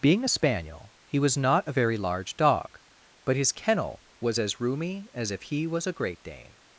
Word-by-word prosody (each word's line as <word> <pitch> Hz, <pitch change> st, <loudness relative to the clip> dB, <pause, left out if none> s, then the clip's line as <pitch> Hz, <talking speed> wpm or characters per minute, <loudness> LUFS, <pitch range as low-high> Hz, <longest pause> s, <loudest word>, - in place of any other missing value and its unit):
Being 170 Hz, -, +5 dB
a -, -, 0 dB
spaniel, 100 Hz, -, 0 dB
he 140 Hz, -, 0 dB
was 145 Hz, -2 st, +4 dB
not 135 Hz, +2 st, +3 dB
a 145 Hz, -, -4 dB
very 115 Hz, -4 st, +2 dB
large 90 Hz, -1 st, -4 dB
dog, -, -, +3 dB, 0.5 s
but 130 Hz, -, +2 dB
his 135 Hz, -2 st, +4 dB
kennel 220 Hz, -5 st, -1 dB, 0.2 s
was 120 Hz, -1 st, 0 dB
as 105 Hz, -2 st, -1 dB
roomy 170 Hz, -, -3 dB
as 115 Hz, -4 st, -3 dB
if 95 Hz, -1 st, -6 dB
he 155 Hz, +2 st, -3 dB
was 170 Hz, +1 st, -2 dB
a 185 Hz, -, -1 dB
great 90 Hz, -, -5 dB
Dane. -, -, -15 dB
130 Hz, 205 wpm, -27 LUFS, 110-165 Hz, 0.5 s, Being